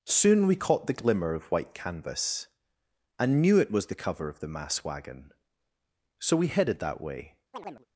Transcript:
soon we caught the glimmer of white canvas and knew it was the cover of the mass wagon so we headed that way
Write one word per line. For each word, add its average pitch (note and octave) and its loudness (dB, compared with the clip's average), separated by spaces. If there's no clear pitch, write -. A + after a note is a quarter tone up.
soon G#3 4
we F#3 4
caught - 0
the - -2
glimmer G2 0
of D#2+ -6
white - -2
canvas - -8
and C3+ 2
knew F#3+ 6
it - 2
was G#2 0
the - -10
cover D#2+ -4
of D2 -14
the D#2 -8
mass D2+ -8
wagon C#2+ -10
so - 0
we E3+ 2
headed C#3 0
that D2+ -6
way C#2 -12